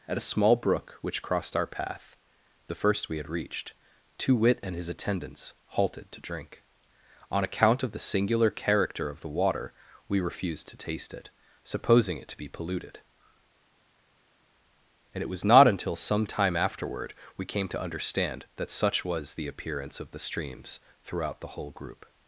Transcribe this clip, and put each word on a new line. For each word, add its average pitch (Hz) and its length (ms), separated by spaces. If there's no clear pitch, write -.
At 95 100
a 107 100
small 107 280
brook 92 460
which - 200
crossed - 340
our 87 120
path - 500
(the 82 80
first - 320
we 80 100
had 76 120
reached) - 440
Too - 180
wit 117 280
and 90 120
his 85 140
attendants 85 640
halted - 440
to - 100
drink. - 420
On 98 140
account 110 400
of 117 80
the - 80
singular 107 500
character 98 600
of 73 120
the 78 80
water, 76 440
we 98 120
refused 85 500
to - 80
taste - 360
it, - 160
supposing 104 540
it - 120
to - 80
be 71 120
polluted; - 500
and 95 80
it 67 80
was 92 140
not 120 240
until 98 260
some 107 320
time 95 300
afterward 71 580
we 95 80
came 95 240
to - 140
understand 82 640
that - 140
such - 340
was 82 300
the 76 140
appearance 71 520
of 76 120
the 76 80
streams - 600
throughout 80 400
the 78 120
whole 73 180
group. - 380